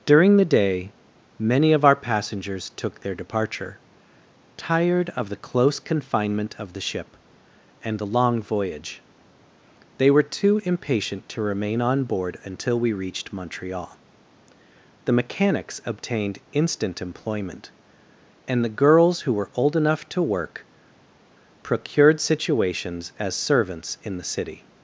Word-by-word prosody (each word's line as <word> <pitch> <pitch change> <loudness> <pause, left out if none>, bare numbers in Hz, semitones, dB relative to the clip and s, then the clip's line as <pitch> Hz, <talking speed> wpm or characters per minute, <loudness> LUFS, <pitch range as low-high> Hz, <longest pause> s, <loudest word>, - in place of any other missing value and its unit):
During 170 +8 +8
the 195 - +6
day, 95 - +1 0.4
many 130 +8 +4
of 150 -1 +4
our 140 0 +9
passengers 100 -5 -4
took - - -7
their 100 - -5
departure; 110 +5 -5 0.8
tired 175 +1 +1
of 120 -5 -5
the 100 - -6
close 125 +6 +1
confinement 105 -9 -2
of 105 -4 -11
the 100 - -9
ship, - - -5 0.7
and 110 -1 -4
the 105 - -4
long 120 +2 +2
voyage, 100 -7 -5 1.0
they 135 +1 +6
were 145 +1 +7
too 200 +8 +2
impatient 130 - -2
to 110 - -5
remain 105 +3 -2
on 130 +2 +1
board 90 -6 -4
until 120 +6 -3
we 120 -1 +1
reached 95 -2 -6
Montreal. 90 -1 -9 1.1
The - - +1
mechanics 190 +11 0
obtained 105 -3 -4
instant 145 - -1
employment, 95 +1 -8 0.8
and 125 -2 +1
the 110 0 -5
girls 165 +4 +7
who 125 - 0
were 100 -1 -3
old 145 +6 +1
enough 155 -1 +1
to 180 - -1
work, 95 - -3 1.0
procured 155 +2 +4
situations 90 - -1
as 95 -3 -3
servants 95 - 0
in 95 -4 -7
the 90 - -6
city. - - -6
115 Hz, 135 wpm, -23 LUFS, 100-150 Hz, 1.1 s, our